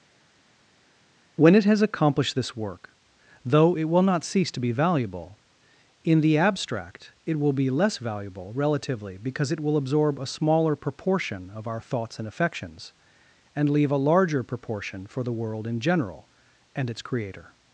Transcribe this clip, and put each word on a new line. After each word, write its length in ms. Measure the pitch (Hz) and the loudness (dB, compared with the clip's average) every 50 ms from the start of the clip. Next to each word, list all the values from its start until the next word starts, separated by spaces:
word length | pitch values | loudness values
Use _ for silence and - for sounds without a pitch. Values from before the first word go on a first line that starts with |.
| _ _ _ _ _ _ _ _ _ _ _ _ _ _ _ _ _ _ _ _ _ _ _ _ _ _ _ - | _ _ _ _ _ _ _ _ _ _ _ _ _ _ _ _ _ _ _ _ _ _ _ _ _ _ _ 6
When 160 | 151 165 180 | 8 8 8
it 80 | 220 190 | 8 8
has 180 | 202 214 202 | 6 4 4
accomplished 540 | 214 208 - - 156 147 139 - 127 - - | 2 0 2 2 2 4 4 2 -2 0 -2
this 220 | 131 120 - - | -2 -4 -4 -6
work, 320 | 113 110 101 87 - - _ _ _ _ _ _ _ _ _ - _ _ | -8 -8 -8 -8 -12 -18 _ _ _ _ _ _ _ _ _ -20 _ _
though 320 | 123 139 151 160 170 180 | 2 6 6 6 6 4
it 80 | 160 160 | 0 0
will 160 | 156 165 180 | 2 4 4
not 240 | 185 196 185 165 - | 4 4 2 0 -2
cease 260 | - - 196 170 - | -2 0 0 0 0
to 80 | - 135 | -2 -4
be 140 | 120 120 117 | -2 -2 0
valuable, 640 | 120 151 180 180 139 120 101 90 90 85 87 101 _ _ _ _ _ _ _ _ _ _ _ _ _ _ | 0 0 2 2 0 -2 -4 -8 -12 -12 -14 -18 _ _ _ _ _ _ _ _ _ _ _ _ _ _
in 160 | 170 160 160 | 2 4 4
the 180 | 147 156 151 | 4 4 4
abstract, 760 | 151 170 208 196 - - - 127 101 90 87 - - - - _ _ _ | 4 2 2 0 -2 -8 -8 -8 -8 -8 -12 -18 -20 -20 -20 _ _ _
it 140 | 170 160 151 | -6 -4 0
will 140 | 143 147 139 | 0 0 2
be 160 | 131 135 131 | 2 0 0
less 280 | 131 147 185 220 - | 2 2 0 0 -2
valuable 540 | - 117 117 104 104 101 101 92 98 90 95 113 | -4 -6 -6 -6 -6 -10 -12 -12 -14 -14 -10 -6
relatively 640 | 131 143 151 151 139 - - 131 107 101 98 92 | -2 -2 0 -2 -2 -2 -6 -8 -6 -8 -12 -12
because 320 | 95 107 131 131 - 147 127 | -8 -10 -8 -4 -4 -4 -2
it 120 | 160 151 | -2 -4
will 160 | 151 151 151 | -2 0 0
absorb 420 | 151 139 127 143 151 151 151 143 131 | 0 0 0 0 2 2 2 0 -4
a 60 | 135 | -8
smaller 500 | - - - 160 156 156 165 160 160 147 | -10 -6 -2 0 2 2 2 2 0 -2
proportion 760 | - - 147 - - - 185 190 185 - - 110 92 92 92 101 | -2 -4 -8 -8 -4 -2 -2 -2 0 -2 -6 -8 -10 -12 -12 -14
of 100 | 110 107 | -10 -8
our 140 | 117 113 113 | -8 -8 -8
thoughts 400 | - - - 120 113 110 - - | -6 -4 -4 -4 -4 -6 -8 -10
and 80 | 113 | -10
affections, 640 | 107 - - 170 165 - - - 85 78 87 - - _ _ _ _ _ _ _ _ _ _ _ _ _ | -10 -4 -2 -2 -2 -2 -8 -14 -14 -14 -18 -20 -20 _ _ _ _ _ _ _ _ _ _ _ _ _
and 140 | 147 147 143 | 0 0 2
leave 200 | 147 147 147 135 | 4 2 2 2
a 140 | 143 139 135 | 2 0 2
larger 400 | 147 165 185 190 170 151 135 117 | 4 4 4 4 2 0 -2 -2
proportion 640 | - 131 117 - - 113 101 - - - 95 95 | -4 -8 -10 -6 -8 -8 -6 -6 -10 -10 -12 -12
for 160 | 107 - 131 120 | -8 -8 -6 -4
the 80 | 123 | -4
world 340 | 117 113 117 110 110 110 107 | -4 -4 -6 -6 -6 -6 -6
in 140 | 117 117 117 | -6 -6 -2
general, 480 | 113 160 180 175 123 95 78 - - _ _ _ _ _ _ _ _ _ _ | 0 0 0 0 0 -4 -8 -14 -18 _ _ _ _ _ _ _ _ _ _
and 140 | 143 135 117 | -6 -6 -6
its 120 | 113 - | -6 -10
Creator. 520 | - - 131 120 104 98 92 85 82 - _ _ _ _ | -8 -6 -6 -4 -4 -6 -10 -14 -18 -20 _ _ _ _